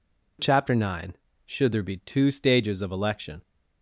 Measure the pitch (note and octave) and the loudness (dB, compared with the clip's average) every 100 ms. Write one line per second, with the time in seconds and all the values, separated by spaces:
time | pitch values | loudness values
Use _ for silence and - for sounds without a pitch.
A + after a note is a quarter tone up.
0 | _ _ _ _ - C#3 - A#2+ G2+ E2+ | _ _ _ _ 2 2 4 0 0 -4
1 | F#2 - _ _ _ - C3+ A2 F#2+ F#2+ | -10 -14 _ _ _ 0 0 0 -4 -8
2 | - C#3 C#3 C3+ C3+ B2 G#2 F#2+ G2 F#2 | -4 0 0 2 4 4 2 -4 -4 -2
3 | G#2 G#2+ - F#2 _ _ _ _ | -2 -4 -10 -14 _ _ _ _